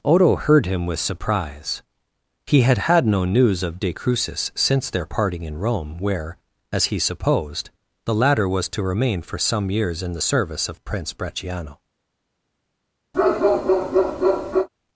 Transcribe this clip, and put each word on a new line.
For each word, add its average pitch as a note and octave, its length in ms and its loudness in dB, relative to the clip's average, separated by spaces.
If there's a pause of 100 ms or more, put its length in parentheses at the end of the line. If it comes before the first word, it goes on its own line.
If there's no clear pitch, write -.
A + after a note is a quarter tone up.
Odo D#3+ 320 6
heard D3 300 4
him F2 220 -2
with E2+ 120 -2
surprise. E2+ 840 -4 (640)
He C#3+ 140 6
had A#2+ 180 4
had E3 260 2
no G2+ 180 2
news G2 380 2
of F2 180 -6
de F2+ 140 -2
Crucis - 600 -4
since - 340 0
their E2+ 160 -2
parting F2+ 380 -2
in D#2 140 -8
Rome, E2+ 420 -4
where, F2 380 -4 (340)
as G2+ 140 0
he G2+ 120 -4
supposed, E2 720 -2 (360)
the A#2 100 0
latter A2+ 340 4
was F#2 200 0
to - 120 -4
remain G2 400 0
for - 160 -10
some G2+ 320 -2
years F#2 320 -2
in F2+ 120 -4
the D#2+ 100 -4
service F2+ 480 -2
of - 160 -14
Prince F#2 280 -6
Bracciano. F2+ 680 -8 (3250)